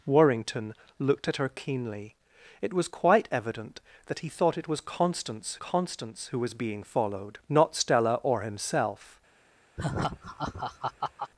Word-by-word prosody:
Warrington 125 -6 +5 0.2
looked 140 +3 +1
at 160 - +1
her 135 -2 0
keenly. 115 -6 -6 0.5
It - - -3
was 175 -2 +2
quite 200 +6 +6
evident 115 -3 -4 0.3
that - - -4
he 160 - -7
thought 170 +1 +2
it 165 0 -6
was 155 -2 -1
Constance 175 - -2
Constance 175 -11 -3
who 130 - -2
was 120 -1 -2
being 110 -4 -5
followed, 100 0 -3
not 155 +2 +6
Stella 115 -6 +4
or 120 -6 +2
himself. 105 -3 -2
125 Hz, 125 wpm, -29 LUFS, 110-160 Hz, 0.5 s, quite